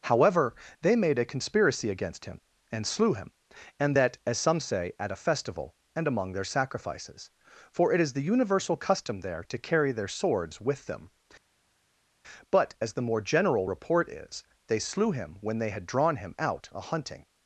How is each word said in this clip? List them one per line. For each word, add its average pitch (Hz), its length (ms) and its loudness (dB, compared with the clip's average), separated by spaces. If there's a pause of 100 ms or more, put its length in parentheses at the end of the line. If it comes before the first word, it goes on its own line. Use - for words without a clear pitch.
However, 147 500 4 (260)
they 190 140 4
made 160 240 2
a 120 100 -2
conspiracy 135 600 0
against 92 340 -6
him, 90 160 -12 (300)
and 110 160 -4
slew 214 260 2
him, 98 200 -8 (460)
and 143 180 2
that, 127 280 4
as 120 140 0
some 160 220 2
say, 92 360 -2
at 101 140 -6
a - 80 -8
festival, 92 560 -4 (180)
and 160 140 -2
among 101 240 -2
their 95 140 -4
sacrifices; - 840 -6 (420)
for 175 180 4
it 175 80 4
is 151 140 2
the 139 100 -2
universal 190 540 2
custom 127 420 0
there 87 240 -6
to - 160 -8
carry 151 320 2
their 107 160 -4
swords 95 540 -2
with 127 240 -2
them; - 260 -10 (1400)
but, 185 300 4
as 117 100 -2
the 123 160 -2
more 113 140 0
general 151 440 2
report 160 460 0
is, - 320 -14 (240)
they 110 140 0
slew 214 320 0
him 90 280 -6
when 110 200 -4
they 110 100 -2
had 98 160 -8
drawn 147 300 2
him 101 240 -10
out - 320 -4
a 98 80 -10
hunting. - 480 -8 (180)